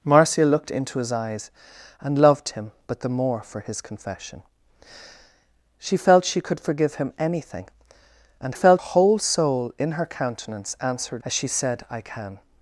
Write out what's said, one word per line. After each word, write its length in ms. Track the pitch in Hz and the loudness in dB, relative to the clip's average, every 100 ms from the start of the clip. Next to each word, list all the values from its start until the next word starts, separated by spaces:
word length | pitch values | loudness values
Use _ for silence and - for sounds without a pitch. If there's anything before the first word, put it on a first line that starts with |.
Marcia 420 | 147 147 - - | 6 6 6 2
looked 260 | 151 151 - | 2 2 -2
into 280 | - 131 135 | -6 -4 -6
his 120 | 120 | -4
eyes, 400 | 117 113 107 - _ - - - _ | -4 -4 -8 -12 _ -20 -20 -20 _
and 180 | 143 143 | -4 6
loved 320 | 147 139 - | 6 6 -2
him 220 | - 107 _ - | -10 -12 _ -12
but 140 | 120 | -6
the 80 | 127 | -4
more 320 | 123 131 113 | -2 -2 -4
for 180 | - 107 | -6 -12
his 220 | - 107 | -8 -10
confession. 600 | - 107 - 92 - - _ _ _ _ - - - - _ _ _ _ _ _ | -10 -12 -10 -12 -14 -18 _ _ _ _ -20 -20 -20 -20 _ _ _ _ _ _
She 180 | - 185 | -4 0
felt 280 | - 185 | 6 6
she 160 | - 180 | 6 -6
could 180 | - 156 | -4 -6
forgive 360 | - 151 151 | -4 -2 -2
him 180 | - 135 - | -2 -8 -4
anything, 480 | 160 170 - 87 - _ _ _ _ _ _ _ | -4 -4 -8 -14 -16 _ _ _ _ _ _ _
and 160 | 131 | -10
felt 280 | - 185 180 | 4 6 6
whole 420 | - 175 190 214 | 4 4 4 2
soul 540 | - - 151 127 120 - | 0 0 0 0 -4 -4
in 140 | 151 | -4
her 140 | 156 160 | -4 -8
countenance 720 | - 127 117 - 107 98 - | -4 -6 -6 -12 -12 -12 -6
answered 440 | 131 123 - 120 | -6 -6 -8 -10
as 80 | - | -8
she 140 | - 135 | -6 -4
said: 380 | - 135 120 - | -4 -4 -6 -8
"I 120 | 117 | -14
can." 380 | - - 101 98 _ _ | -12 -12 -12 -14 _ _